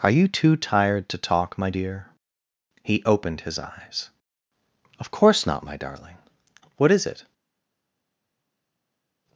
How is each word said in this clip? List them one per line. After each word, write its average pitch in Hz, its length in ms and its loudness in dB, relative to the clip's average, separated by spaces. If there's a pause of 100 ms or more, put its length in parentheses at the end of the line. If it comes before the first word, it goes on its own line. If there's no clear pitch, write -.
"Are 101 80 4
you 170 160 4
too 160 280 2
tired 101 540 0
to - 100 -6
talk, 87 400 -2
my 95 100 -2
dear?" 95 400 -6 (720)
He 107 240 -2
opened 90 360 0
his 80 180 -10
eyes. - 500 -14 (920)
"Of - 120 -12
course - 340 4
not, 73 180 -2
my 73 140 -14
darling. - 400 -14 (600)
What 147 140 4
is 196 140 2
it?" - 220 -10 (2000)